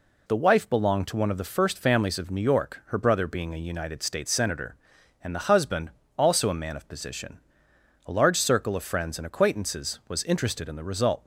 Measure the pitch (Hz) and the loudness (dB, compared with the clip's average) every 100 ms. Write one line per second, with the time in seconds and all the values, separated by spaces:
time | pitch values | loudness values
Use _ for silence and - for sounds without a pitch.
0 | _ _ - 110 170 220 - 117 104 98 | _ _ -4 2 6 4 4 2 4 2
1 | 92 110 104 95 92 - 190 - 127 120 | 0 0 0 0 -2 0 0 2 2 4
2 | 98 92 90 95 113 131 71 - - 107 | 2 -2 -4 -2 2 2 0 -12 -6 0
3 | 117 104 87 90 82 80 85 82 80 76 | 2 2 0 -4 -6 -6 -6 -6 -6 -6
4 | - 80 69 - 113 78 62 - _ _ | -6 -6 -4 0 0 -2 -8 -12 _ _
5 | _ _ 90 87 - 202 147 85 82 _ | _ _ -8 -6 4 4 4 -4 -6 _
6 | _ - 156 175 110 85 78 73 - 76 | _ 2 2 4 0 -2 -6 -8 -12 -12
7 | 67 - - - _ _ _ _ _ _ | -10 -10 -12 -18 _ _ _ _ _ _
8 | - 90 156 175 - 117 110 95 - 92 | -6 2 2 4 2 2 2 -4 -4 -4
9 | 82 80 82 - 104 104 98 78 69 - | -4 -6 -10 2 2 2 -6 -6 -8 -10
10 | _ 87 - 175 120 - 80 78 85 95 | _ -6 -2 0 0 -4 -8 -8 -6 0
11 | 117 87 | 0 0